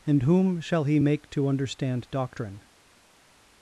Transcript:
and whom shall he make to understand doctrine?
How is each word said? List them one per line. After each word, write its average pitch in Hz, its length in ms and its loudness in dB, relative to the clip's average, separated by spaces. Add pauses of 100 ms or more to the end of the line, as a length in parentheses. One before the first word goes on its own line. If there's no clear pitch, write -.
and 143 180 4
whom 180 360 4
shall 160 260 -2
he 151 140 2
make 147 300 0
to 139 180 -2
understand 131 640 -4
doctrine? 117 520 -8 (1000)